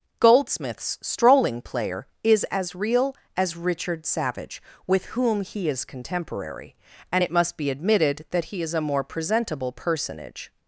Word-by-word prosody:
Goldsmith's 235 +4 +4
strolling 245 - +5
player 105 -6 -5 0.2
is 220 -1 +5
as 190 -2 -3
real 245 +8 +1 0.2
as 185 -2 0
Richard 170 -1 -3
Savage, - - -3 0.3
with 190 0 +2
whom 230 -4 +1
he 195 -3 -4
is 130 -4 -2
contemporary, 165 +7 -7 0.4
and 185 +1 +3
it 180 - 0
must 175 0 +2
be 145 -3 -1
admitted 155 -1 +1
that 175 -2 0
he 180 -2 -6
is 165 0 -3
a 165 - 0
more 140 -2 0
presentable 160 - -2
personage. 165 0 -5
175 Hz, 145 wpm, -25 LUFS, 155-210 Hz, 0.4 s, strolling